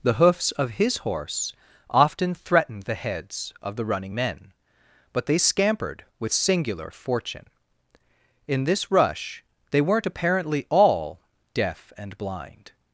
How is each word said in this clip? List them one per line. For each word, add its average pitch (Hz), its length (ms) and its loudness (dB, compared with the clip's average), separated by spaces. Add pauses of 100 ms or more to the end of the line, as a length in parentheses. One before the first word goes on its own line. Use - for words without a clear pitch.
The 123 100 2
hoofs 170 400 4
of 127 180 -2
his 220 260 0
horse - 560 -6 (360)
often 151 440 2
threatened 156 500 0
the 113 120 -4
heads - 640 -8
of 104 140 -6
the 113 100 -4
running 98 300 -4
men, 98 380 -6 (600)
but - 140 -2
they 151 120 2
scampered 196 680 0 (160)
with 113 120 -4
singular 110 580 0
fortune. - 580 -6 (1000)
In 135 160 0
this 175 280 -2
rush 131 520 0 (280)
they 143 100 4
weren't 202 240 2
apparently 170 640 -2
all 98 500 4 (340)
deaf - 440 -2
and 101 200 -12
blind. 95 540 -10 (220)